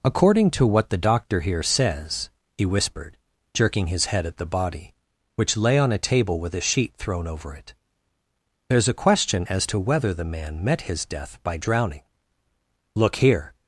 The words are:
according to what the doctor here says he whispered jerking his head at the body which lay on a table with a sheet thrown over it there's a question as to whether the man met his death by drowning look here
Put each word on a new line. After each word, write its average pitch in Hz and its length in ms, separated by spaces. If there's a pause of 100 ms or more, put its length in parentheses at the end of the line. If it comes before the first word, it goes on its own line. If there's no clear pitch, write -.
according 202 480
to 135 140
what 107 240
the 101 80
doctor 107 440
here 85 200
says 78 680 (260)
he 101 80
whispered - 520 (360)
jerking 107 340
his 87 180
head 90 200
at 82 120
the 87 100
body 87 480 (400)
which - 200
lay 113 220
on 135 140
a 101 80
table 101 400
with 85 160
a 87 60
sheet - 360
thrown 87 300
over 80 260
it - 220 (920)
there's 123 200
a 120 80
question 107 540
as 95 180
to 107 120
whether 110 340
the 85 120
man 80 380
met 143 200
his 82 220
death - 380
by 85 140
drowning 110 460 (920)
look 107 220
here 127 380 (140)